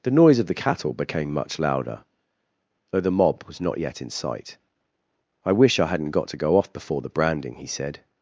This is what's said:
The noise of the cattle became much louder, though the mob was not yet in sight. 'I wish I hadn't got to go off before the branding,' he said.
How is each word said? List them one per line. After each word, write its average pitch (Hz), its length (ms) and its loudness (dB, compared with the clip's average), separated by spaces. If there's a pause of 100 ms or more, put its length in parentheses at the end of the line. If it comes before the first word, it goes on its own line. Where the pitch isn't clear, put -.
The 123 80 0
noise 147 280 8
of 98 80 -2
the 90 60 -4
cattle 80 400 -2
became 73 400 -6
much - 260 -6
louder, 67 440 -2 (880)
though 95 100 0
the 92 100 0
mob 90 340 2
was - 160 -14
not 87 160 -2
yet 73 240 -6
in 64 80 -10
sight. - 480 -10 (880)
'I 95 80 2
wish 120 260 6
I 82 80 2
hadn't 76 240 -2
got 78 180 -2
to - 80 -10
go 78 220 2
off 101 160 2
before 71 300 -6
the 67 80 -10
branding,' 76 460 -2
he 69 100 -14
said. 71 340 -8 (220)